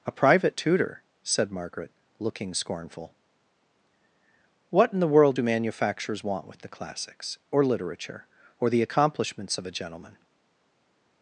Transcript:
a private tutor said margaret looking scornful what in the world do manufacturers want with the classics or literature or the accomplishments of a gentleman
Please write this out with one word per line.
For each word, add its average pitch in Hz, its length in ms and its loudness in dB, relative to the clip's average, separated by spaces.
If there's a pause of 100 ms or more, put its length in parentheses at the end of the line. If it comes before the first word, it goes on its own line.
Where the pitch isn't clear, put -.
a - 40 -6
private - 460 4
tutor - 460 -2 (180)
said 101 300 -2
margaret 87 400 -10 (260)
looking 104 380 -6
scornful 85 640 -8 (1500)
what 202 220 4
in 190 60 0
the 175 80 4
world 147 280 8
do 131 100 0
manufacturers 113 800 -2
want 98 240 -4
with - 140 -20
the - 80 -18
classics - 720 -14 (100)
or 139 160 2
literature 95 640 -6 (320)
or 120 100 2
the 117 140 2
accomplishments 120 760 -2
of 92 80 -12
a 92 60 -10
gentleman 85 460 -12 (1040)